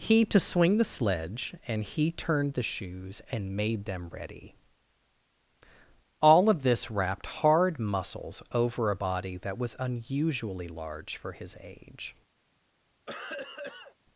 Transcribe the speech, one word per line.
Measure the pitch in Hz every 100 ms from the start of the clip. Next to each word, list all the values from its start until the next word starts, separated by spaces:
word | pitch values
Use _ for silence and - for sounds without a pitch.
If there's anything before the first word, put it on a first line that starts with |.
He | - 220
to | 226 196
swing | - 175 170 214
the |
sledge, | 226 - 107 85 82 107 - - -
and | 107
he | 101 - 156
turned | - - 151 143
the | 131
shoes | - - 92 92 95 98 -
and | 113 98
made | 98 107 110
them | 104 92 87
ready. | - 82 - - _ _ _ _ _ _ _ _ _ _ _ - - - _ _ _
All | 156 160 208
of | 175
this | 127 120 -
wrapped | 104 92 98 -
hard | - 151 160 185 151
muscles | 107 98 - 87 82 - -
over | 120 120 120 107
a |
body | 101 95 92 95 92
that | 101 98
was | 123 -
unusually | 127 123 117 139 160 131 110 92 87
large | 82 80 78 78 -
for | 98
his | 92 95 -
age. | - - - 147 - - _ _ _ _ _ _ _ _ - - - - - - 285 - - _ _